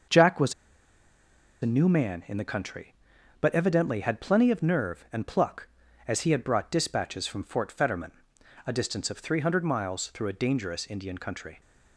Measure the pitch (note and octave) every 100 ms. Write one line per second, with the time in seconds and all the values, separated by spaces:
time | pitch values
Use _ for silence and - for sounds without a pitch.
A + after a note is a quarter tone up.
0 | _ E3 E3+ F3 C3+ - _ _ _ _
1 | _ _ _ _ _ _ A#2 A#2+ F3+ E3+
2 | A2 F2 - G#2 G#2 G#2 F#2+ F2+ - _
3 | _ _ _ _ D3+ E3 F#3 E3 E3 A2
4 | A#2+ A2 - G3+ B3 A3 D#3+ E3+ F#2+ E2+
5 | - A2+ - - C#3+ - - _ _ _
6 | - A2+ E3+ C#3 B2+ A2 - E3+ - A#2
7 | F2+ G2 - G2+ - B2 G#2+ - C#3 F#2
8 | D#2+ _ _ _ - - - A#2+ - -
9 | - - - D#3+ D#3 F3+ E3 B2 F#2+ F#2
10 | - - G#2+ G2 B2 C3+ G2 E2+ - G2+
11 | F#2 F2+ - F2+ D#2+ - _ _ _